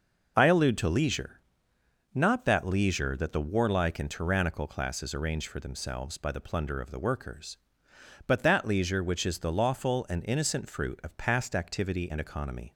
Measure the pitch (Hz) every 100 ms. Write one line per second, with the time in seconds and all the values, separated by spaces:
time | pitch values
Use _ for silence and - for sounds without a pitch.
0 | _ _ _ - 143 180 147 107 85 95
1 | 156 - - - _ _ _ _ _ _
2 | _ 127 180 247 - 101 92 95 101 85
3 | 69 67 78 80 76 104 117 95 85 -
4 | 73 - 82 95 85 - 73 - 65 -
5 | 76 69 80 78 - 71 69 67 - 64
6 | 67 - 76 71 - 85 71 69 64 64
7 | 101 131 - 67 - - _ _ _ -
8 | - - - 127 156 190 110 101 90 95
9 | 90 87 95 85 82 85 120 135 131 127
10 | - 87 - 139 151 - - - 67 -
11 | - - - 120 - 92 82 - 95 90
12 | 87 78 73 76 71 60 58